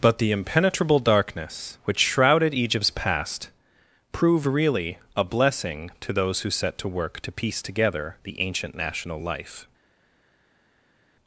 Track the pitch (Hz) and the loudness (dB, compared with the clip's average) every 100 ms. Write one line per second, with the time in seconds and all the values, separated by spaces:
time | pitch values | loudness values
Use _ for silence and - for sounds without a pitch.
0 | 117 113 110 104 95 160 185 - 165 147 | 4 4 0 0 2 2 2 0 2 4
1 | 120 104 - 85 78 - - - - 101 | 6 4 2 -6 -10 -12 -14 -8 -4 0
2 | - - 131 160 160 135 120 110 104 - | 0 4 4 6 2 0 0 0 0 -2
3 | 101 80 76 - - _ _ _ _ _ | 0 0 -2 -8 -12 _ _ _ _ _
4 | _ - 170 170 143 143 156 110 85 87 | _ 0 2 4 2 2 2 0 -4 -8
5 | _ - 92 113 139 - 90 76 85 - | _ -4 -2 2 2 2 -6 -6 -10 -10
6 | - 98 95 92 104 - 92 - 101 90 | -4 0 2 0 -2 -2 -2 -2 -4 -2
7 | 80 - - - 113 - - 98 110 80 | -4 -6 -10 -4 -4 -4 -6 2 2 2
8 | 78 - 101 - 95 - 78 78 80 - | -6 -10 -14 -6 -4 -4 -8 -6 -6 -6
9 | 85 78 85 76 73 - - _ _ _ | -8 -6 -6 -6 -10 -16 -18 _ _ _
10 | _ _ _ _ _ _ _ _ _ _ | _ _ _ _ _ _ _ _ _ _
11 | _ _ | _ _